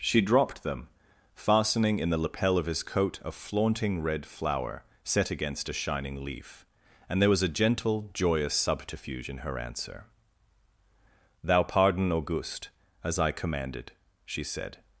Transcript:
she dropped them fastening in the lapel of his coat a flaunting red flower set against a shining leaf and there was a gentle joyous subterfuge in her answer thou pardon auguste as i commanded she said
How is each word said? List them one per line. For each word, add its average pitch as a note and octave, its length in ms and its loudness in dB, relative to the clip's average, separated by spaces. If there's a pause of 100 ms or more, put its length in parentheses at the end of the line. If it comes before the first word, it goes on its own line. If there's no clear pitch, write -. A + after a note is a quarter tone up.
she - 160 4
dropped A2 440 4
them C2 260 -6 (460)
fastening G#2+ 640 4
in E2+ 100 0
the E2 80 2
lapel F#2 400 2
of E2 80 2
his D#2+ 160 -2
coat - 420 -2
a - 80 -6
flaunting G#2 680 0
red D#2 240 -2
flower C2+ 580 -4 (200)
set - 260 0
against D2 400 -6
a D2 40 -6
shining C#2 520 -4
leaf - 400 -12 (420)
and F#2 140 2
there G2+ 80 8
was F#2+ 140 4
a F#2 40 2
gentle G#2+ 640 0
joyous D#2+ 440 2
subterfuge - 720 -4
in C2+ 100 -8
her C2+ 200 -6
answer A#1 460 -10 (1400)
thou F2+ 180 4
pardon F#2+ 500 2
auguste D#2+ 600 -4 (320)
as E2+ 160 -2
i D#2 120 2
commanded C2+ 600 -6 (340)
she - 180 -6
said - 360 -8 (220)